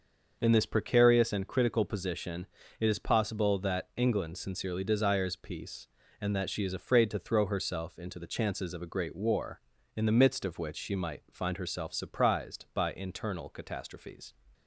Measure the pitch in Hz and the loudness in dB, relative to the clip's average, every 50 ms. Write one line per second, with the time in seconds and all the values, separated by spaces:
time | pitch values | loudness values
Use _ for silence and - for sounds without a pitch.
0 | _ _ _ _ _ _ _ _ 123 117 113 113 - - - 110 - - - 120 | _ _ _ _ _ _ _ _ 4 6 6 6 4 2 -2 -2 0 4 6 8
1 | 120 120 120 120 113 - - 98 95 - - 131 123 120 - 120 104 - - 95 | 8 8 8 6 4 2 0 -4 -4 -2 0 0 0 2 2 0 0 0 -2 -4
2 | 85 92 87 - - 92 85 87 92 _ _ _ - - - _ 113 110 104 - | -4 -4 -4 -4 -6 -6 -6 -6 -8 _ _ _ -20 -20 -6 _ 0 0 0 0
3 | _ - 120 113 107 - 113 104 107 104 101 95 95 98 92 92 - _ _ - | _ 2 2 2 2 0 -2 0 2 2 2 2 0 0 -2 -2 -4 _ _ 0
4 | 123 127 113 101 85 80 87 - - 98 92 - - 92 90 92 95 98 107 101 | 0 2 2 0 -2 -2 -8 -8 -6 -6 -6 -6 -4 -4 -4 -4 0 0 2 2
5 | 107 101 101 98 95 92 - _ - - 92 80 82 - - - - _ _ _ | 4 2 2 2 0 -2 -4 _ -8 -10 -8 -8 -8 -12 -14 -16 -18 _ _ _
6 | _ _ _ _ 104 101 101 98 95 92 - - 98 92 92 87 - - 127 120 | _ _ _ _ -2 -2 0 0 -2 -4 -2 -2 -2 -2 -4 -6 -2 4 4 4
7 | 117 107 107 101 _ - 113 107 104 95 101 95 - - 92 85 82 85 _ - | 4 4 0 -6 _ 2 2 2 2 2 0 -2 -2 -4 -4 -6 -6 -8 _ -10
8 | 90 90 - 87 82 - - - 113 107 95 - 95 87 82 82 87 87 - 95 | -10 -10 -8 -10 -10 -6 -2 -2 0 -2 0 -2 -4 -6 -4 -6 -8 -4 -4 -4
9 | 87 80 - 87 104 113 110 85 60 53 - - _ _ _ _ _ _ _ 110 | -4 -4 -4 -4 0 0 0 0 -2 -6 -10 -14 _ _ _ _ _ _ _ 0
10 | 110 110 110 120 131 131 - - - 92 - - 82 78 78 - - - 98 95 | 2 4 6 6 6 6 4 0 -6 -4 -4 -4 -6 -6 -6 -8 -4 -4 -2 -2
11 | 90 80 73 - _ _ _ - 92 90 92 - 92 - - 90 82 80 - - | -2 -4 -6 -8 _ _ _ -4 -2 -2 -2 -2 -4 -6 -4 -6 -6 -6 -6 -8
12 | - 82 - - 127 113 98 80 64 60 - - - _ _ 101 87 82 - - | -8 -8 0 2 2 4 4 2 -4 -8 -14 -16 -18 _ _ -2 -2 -2 -2 -4
13 | 95 92 - - - 107 95 87 71 - _ - - - 85 67 - - - - | -8 -8 -6 -6 -4 -4 -4 -4 -8 -10 _ -12 -10 -8 -8 -8 -8 -10 -14 -14
14 | - - 50 - - - _ _ _ - - _ _ | -14 -14 -14 -14 -18 -20 _ _ _ -20 -20 _ _